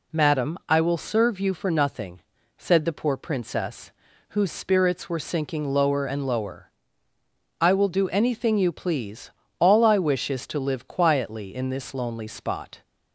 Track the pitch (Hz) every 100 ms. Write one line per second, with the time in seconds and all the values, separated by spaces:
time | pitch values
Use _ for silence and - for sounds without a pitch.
0 | _ 160 147 139 127 170 - 160 170 170
1 | - 220 233 185 196 180 190 160 143 -
2 | 95 90 _ _ _ _ - 170 156 156
3 | 151 131 - 139 113 117 101 - - _
4 | _ _ _ 208 196 - - 185 180 180
5 | - 165 - 165 151 156 143 139 139 143
6 | 139 143 135 117 101 85 - _ _ _
7 | _ _ _ _ _ _ 170 190 202 185
8 | 196 196 240 233 226 214 180 - 185 151
9 | 104 107 - _ _ _ 175 214 226 208
10 | 160 135 - 131 - 147 135 131 - -
11 | 170 147 113 110 98 123 131 131 - 135
12 | 120 113 110 - - 82 73 - _ _
13 | _